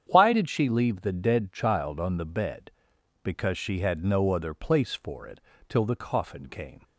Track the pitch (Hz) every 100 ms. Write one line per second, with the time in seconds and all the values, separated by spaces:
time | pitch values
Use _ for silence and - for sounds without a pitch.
0 | - 175 214 226 170 - 139 117 120 98
1 | 101 92 110 117 101 - 113 95 73 76
2 | 90 87 80 87 90 58 - _ _ _
3 | _ _ - 85 101 90 - 95 95 82
4 | 92 98 98 90 80 76 - 156 123 -
5 | - 73 107 - _ _ _ 123 110 120
6 | - 120 - - 65 - 69 - _